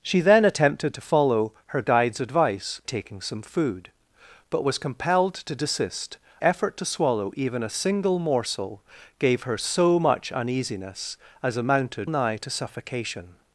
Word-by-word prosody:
She 185 - +3
then 210 +4 +9
attempted 150 -4 +3
to - - -12
follow 120 -9 +3
her - - -2
guide's 120 -3 +3
advice 130 - 0
taking 100 - -7
some 110 +2 -6
food, 105 - -3 0.6
but - - -1
was 140 0 +1
compelled 180 +7 +1
to 150 - -7
desist, 150 0 -3 0.3
effort - - +2
to - - -6
swallow 105 -5 0
even 130 -3 -3
a 110 - -4
single 190 - 0
morsel 115 - -2 0.4
gave 125 -3 +2
her - - -3
so 175 -1 +4
much 160 -2 +1
uneasiness 120 -6 -4 0.3
as 125 -2 -1
amounted 135 +4 0
nigh 130 -9 0
to - - -10
suffocation. 105 -7 -6
130 Hz, 145 wpm, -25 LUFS, 115-160 Hz, 0.6 s, then